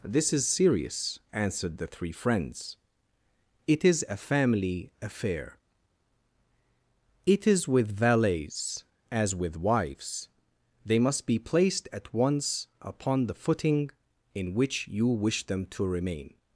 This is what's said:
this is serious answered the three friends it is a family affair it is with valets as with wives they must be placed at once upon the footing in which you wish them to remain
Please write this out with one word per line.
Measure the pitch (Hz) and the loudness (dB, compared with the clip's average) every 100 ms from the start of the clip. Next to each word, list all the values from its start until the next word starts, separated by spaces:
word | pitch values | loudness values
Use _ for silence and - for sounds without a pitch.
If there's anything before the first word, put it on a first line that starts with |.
this | 92 127 160 | 0 0 2
is | 147 123 | 0 0
serious | - 185 104 62 - - - _ | 2 4 4 -2 -6 -8 -10 _
answered | 104 101 - 90 80 | -2 -2 -2 -6 -6
the | |
three | 82 - 85 | -10 -8 -10
friends | - 123 113 67 - - - _ _ _ _ _ _ _ _ - | -4 0 0 -2 -8 -14 -16 _ _ _ _ _ _ _ _ 0
it | 151 | 4
is | 180 170 - | 4 2 -2
a | 101 | -8
family | - 143 131 110 95 90 - _ | -2 2 4 2 0 -4 -8 _
affair | 110 - 107 82 62 - _ _ _ _ _ _ _ _ _ _ _ _ _ _ _ _ - | -12 -6 -4 -4 -8 -18 _ _ _ _ _ _ _ _ _ _ _ _ _ _ _ _ 2
it | 196 | 4
is | 220 190 - | 4 2 4
with | 131 107 101 | 2 2 2
valets | 117 117 110 85 76 - - - _ _ _ | 4 6 4 2 -4 -8 -8 -10 _ _ _
as | 113 107 | -2 0
with | 90 87 | 0 -4
wives | 80 92 113 80 69 - - - _ _ _ _ _ | -2 0 2 0 -8 -10 -10 -12 _ _ _ _ _
they | 101 113 | 0 4
must | 123 139 - | 4 0 0
be | 113 | -2
placed | - 165 190 - - | 2 2 2 0 -8
at | 104 - | -12 -6
once | 110 131 147 143 - - _ | 0 2 2 -2 -6 -8 _
upon | 98 - 143 131 113 | -14 -6 -2 0 -2
the | |
footing | - - 160 160 147 143 _ _ _ _ | -2 -2 0 2 0 -2 _ _ _ _
in | 101 90 | -6 -4
which | 98 135 - - | 0 0 -2 -6
you | 104 | 0
wish | 120 113 107 - | 0 2 0 -2
them | - 95 92 | -4 -4 -4
to | - | -4
remain | 98 87 92 80 69 _ _ | -2 0 -2 -6 -10 _ _